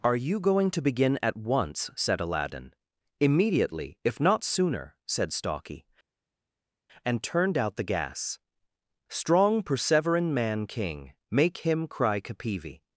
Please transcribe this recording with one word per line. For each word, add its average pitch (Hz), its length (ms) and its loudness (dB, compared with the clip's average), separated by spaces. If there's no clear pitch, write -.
"Are 120 120 2
you 143 240 -2
going 196 320 2
to 170 100 -2
begin 131 400 2
at 113 160 -2
once?' 110 580 -2
said 92 240 0
Aladdin. 73 540 -4
"Immediately, 143 840 2
if 117 160 -2
not 196 240 2
sooner," 120 520 -2
said 87 260 -2
Stalky, 76 540 -6
and 120 160 0
turned 175 340 0
out 110 200 0
the 101 160 -4
gas. 76 480 -4
"Strong, 202 540 2
perseverin' 160 720 2
man 110 320 0
King. 78 480 -6
Make 151 280 2
him 160 300 0
cry 107 320 0
'Capivi. 87 600 -8